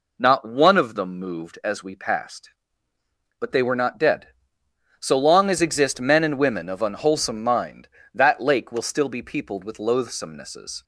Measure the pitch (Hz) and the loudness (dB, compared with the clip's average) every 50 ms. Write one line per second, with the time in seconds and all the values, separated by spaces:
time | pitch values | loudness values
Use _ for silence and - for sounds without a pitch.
0 | _ _ _ _ 117 127 135 135 - 110 117 131 151 180 202 185 143 113 107 104 | _ _ _ _ 4 4 4 4 0 -8 0 4 6 6 6 6 2 0 -4 -6
1 | 95 92 90 90 95 92 87 82 82 85 - - - 107 104 - - 95 95 _ | -6 -6 -6 -8 -8 -8 -8 -8 -10 -12 -14 -6 -6 -6 -6 -4 -8 -14 -14 _
2 | - 113 101 85 - - - - _ _ _ _ _ _ _ _ _ _ _ _ | -4 -4 -2 -2 -4 -10 -20 -20 _ _ _ _ _ _ _ _ _ _ _ _
3 | _ _ _ _ _ _ _ _ 120 117 - 139 127 123 127 123 123 120 - - | _ _ _ _ _ _ _ _ -10 -2 0 0 0 0 0 0 -2 -2 -2 2
4 | 156 147 90 - - _ _ _ _ _ _ _ _ _ _ _ _ _ _ _ | 2 2 2 0 -6 _ _ _ _ _ _ _ _ _ _ _ _ _ _ _
5 | - - 143 135 139 151 170 190 202 196 185 160 170 156 139 143 143 131 - - | -2 0 0 4 6 6 6 6 6 4 2 0 0 -2 2 0 0 0 0 -4
6 | 127 131 147 160 160 156 147 131 143 135 110 90 82 87 95 92 110 104 101 - | 2 2 4 4 4 0 0 0 0 0 0 -4 -6 -8 -4 -4 -4 -4 -4 -2
7 | - 151 156 147 - - 117 107 113 120 123 110 92 78 58 60 - _ _ _ | 0 0 0 0 -2 -6 -6 -4 -2 0 0 0 -2 -4 -12 -20 -20 _ _ _
8 | _ _ _ 101 131 143 - - 110 143 143 117 107 - 117 117 - - - 151 | _ _ _ 2 4 4 4 2 0 0 0 0 -2 -4 -8 -6 -6 -4 -2 -2
9 | 143 135 - 123 113 - - - - - 104 95 90 107 110 - 107 113 120 131 | -2 -2 -4 -10 -10 -8 -10 -10 -8 -6 -8 -8 -8 -10 -10 -4 -2 0 0 0
10 | 120 110 - - - 82 78 71 65 - - - 50 - - - _ | -2 -4 -8 -12 -12 -12 -14 -16 -16 -16 -18 -16 -16 -16 -16 -14 _